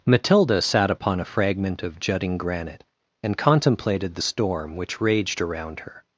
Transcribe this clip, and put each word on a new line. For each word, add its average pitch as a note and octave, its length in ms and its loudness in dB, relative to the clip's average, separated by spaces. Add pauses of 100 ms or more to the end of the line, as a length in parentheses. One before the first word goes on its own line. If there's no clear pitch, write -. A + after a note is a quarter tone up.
Matilda B2 560 4
sat G2 280 2
upon F#2+ 300 0
a F2 60 -4
fragment F#2+ 580 -2
of E2+ 160 -8
jutting F#2 380 -2
granite, F2 460 -6 (380)
and G#2 160 -2
contemplated G#2+ 800 2
the F2+ 80 -6
storm E2 560 -4
which F2+ 240 -8
raged A2 400 0
around D#2+ 400 -6
her. - 240 -18 (120)